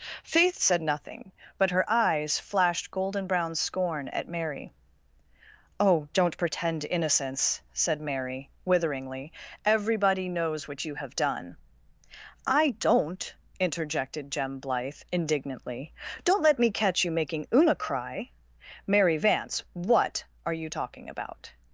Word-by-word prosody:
Faith 350 +2 +4
said 175 -2 +4
nothing, 150 +4 -4 0.3
but 195 -1 +4
her 185 +1 +2
eyes 160 -10 +2
flashed 180 -3 +1
golden 195 0 -3
brown 175 -3 0
scorn 165 -3 -1
at - - -4
Mary. 165 -4 -5 1.1
"Oh, 180 -7 +4
don't 175 -3 +2
pretend 165 -2 -2
innocence," 145 -6 +2
said 105 - +1
Mary, 135 -2 -5
witheringly. 145 -5 -1 0.3
"Everybody 205 -4 +2
knows 160 -4 -3
what 145 +3 -5
you 150 - -5
have - - -9
done." - - -2 0.9
"I 295 +3 +4
don't," 175 +5 +1 0.2
interjected 150 -4 -2
Jem 135 -1 -3
Blythe 130 +1 -4
indignantly. 145 -5 -3 0.3
"Don't 370 -1 +3
let 300 -4 +6
me 235 -1 +4
catch 200 -3 +2
you 175 - -2
making 160 -1 -2
Una 310 +4 +7
cry, - - -5 0.6
Mary 195 -5 +5
Vance. 215 - +1
What 200 +6 +2 0.2
are 165 - 0
you 160 -1 -6
talking - - -7
about?" - - -10
165 Hz, 125 wpm, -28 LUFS, 150-190 Hz, 1.1 s, Una